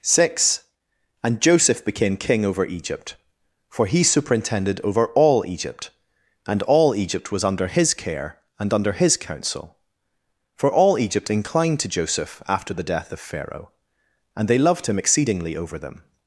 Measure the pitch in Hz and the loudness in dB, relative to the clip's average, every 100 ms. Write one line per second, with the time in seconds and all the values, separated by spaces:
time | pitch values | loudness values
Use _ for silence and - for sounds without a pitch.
0 | - - 170 - - - _ _ _ _ | 2 2 2 2 -2 -2 _ _ _ _
1 | _ _ 117 113 160 170 - - - - | _ _ -2 2 4 4 4 2 -2 0
2 | 104 95 - 113 101 92 92 87 - 76 | 0 0 0 2 2 0 -2 -4 -8 -10
3 | - - _ _ _ _ _ - 104 170 | -10 -20 _ _ _ _ _ -2 0 2
4 | 170 151 - 117 - 104 95 92 101 101 | 4 2 2 -2 0 -2 -2 -2 0 0
5 | 113 135 151 123 95 87 67 60 - _ | 2 4 6 4 0 -6 -8 -10 -16 _
6 | _ _ _ _ - 101 - 151 156 104 | _ _ _ _ -4 -2 2 4 4 2
7 | 92 90 - 98 95 95 90 170 160 - | -2 -4 -4 -2 -2 0 0 0 0 -2
8 | 98 76 76 - _ _ 104 104 104 - | -6 -6 -8 -14 _ _ 0 0 0 0
9 | 180 - - 73 - - 80 _ _ _ | 0 0 -4 -10 -8 -10 -14 _ _ _
10 | _ _ _ _ _ - 139 110 190 175 | _ _ _ _ _ -2 0 4 4 4
11 | 107 104 - 107 101 165 165 147 95 90 | 0 -2 0 -2 0 0 0 0 -2 -4
12 | 80 - 78 - - 95 - 87 87 82 | -2 -4 -6 -12 -4 -4 -4 -6 -4 -4
13 | - - - 80 71 - - _ _ _ | -6 -14 -10 -10 -10 -12 -16 _ _ _
14 | _ _ _ - 107 123 156 175 - 98 | _ _ _ -6 2 4 4 2 -2 -2
15 | - - 135 95 82 78 85 80 71 - | 0 2 2 0 -4 -6 -6 -8 -12 -16
16 | _ _ | _ _